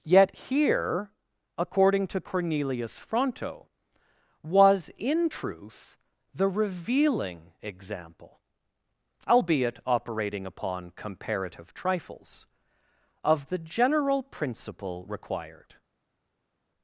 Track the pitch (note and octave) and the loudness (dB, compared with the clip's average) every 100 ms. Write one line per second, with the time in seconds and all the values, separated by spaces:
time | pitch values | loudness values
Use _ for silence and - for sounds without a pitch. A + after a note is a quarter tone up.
0 | D3+ F#3 F#3+ - - C#4 D4 G2 E2+ D#3+ | 8 6 6 2 -2 2 4 2 0 -2
1 | G#3 _ _ _ _ - E3+ - F#3+ G3 | -6 _ _ _ _ -6 -2 4 4 4
2 | G3 F#3 - F#3 F3 D3+ C#3 B2 A2+ - | 0 -4 -2 -2 0 0 0 -2 -4 -8
3 | - A3+ C4+ - F#2+ D#2 - _ _ _ | -4 0 0 -2 -8 -8 -18 _ _ _
4 | _ _ _ _ D#3 F#3+ G3 G3 - - | _ _ _ _ 0 6 6 6 -2 -4
5 | C4 D#4+ E4+ - A#2 E2 G2+ - - _ | 0 2 0 0 -6 -6 -14 -18 -20 _
6 | _ _ _ C3+ G3 F#3+ G#3 F#3 E3+ C4 | _ _ _ -2 0 0 -2 -4 -2 2
7 | D4+ G3+ G2 E2+ E2+ _ G#2+ F#2 F#2+ F#2+ | 4 2 -2 -6 -16 _ -10 -10 -8 -8
8 | E2 - E2+ _ _ _ _ _ _ _ | -10 -18 -20 _ _ _ _ _ _ _
9 | _ _ - A#3+ E3+ D3 B2 - - B2 | _ _ 4 4 4 2 0 -2 0 0
10 | - A2 G#2 G2 F#2+ - G2 F#2 F2 - | 0 -2 -2 -4 -8 -6 -4 -4 -8 -10
11 | G#2+ F#2+ - G#2 F#2 - E2+ - F3+ F#3 | -10 -8 -4 -4 -4 -10 -18 -6 -4 -4
12 | - D#2+ - - - _ _ _ _ _ | -6 -16 -16 -18 -20 _ _ _ _ _
13 | _ _ D3+ D#3 C#3 F3+ D#3+ - B3+ D4+ | _ _ 0 0 0 -8 -6 0 2 2
14 | C#4 C#4 C4 - C#3 A2+ - F2 F#2+ F2+ | 0 -2 -4 -6 -6 -4 -10 -8 -6 -6
15 | F#2 G#2 - F#2 D#2+ D#2+ - - _ _ | -8 -10 -6 -6 -6 -16 -20 -20 _ _
16 | _ _ _ _ _ _ _ _ | _ _ _ _ _ _ _ _